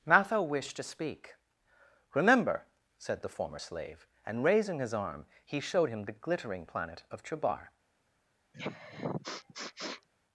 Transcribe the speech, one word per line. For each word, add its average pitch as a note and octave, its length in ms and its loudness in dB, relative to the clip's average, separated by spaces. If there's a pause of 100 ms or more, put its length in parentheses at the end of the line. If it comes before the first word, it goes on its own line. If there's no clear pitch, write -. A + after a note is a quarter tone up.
Matho G3 380 6
wished C#3+ 360 -2
to C3+ 60 -4
speak. - 520 -8 (800)
"Remember!" F3+ 500 6 (320)
said - 240 -4
the G2 80 -6
former D2+ 300 -6
slave, D2 500 -10 (180)
and A#2 200 -2
raising F#3+ 340 4
his A#2 140 -2
arm E2 320 -4 (200)
he D3 140 -4
showed D#3+ 300 2
him G#2+ 160 -4
the G#2+ 100 -8
glittering A2 500 -4
planet E2 460 -6
of - 140 -12
Chabar. C#3+ 480 -4 (2750)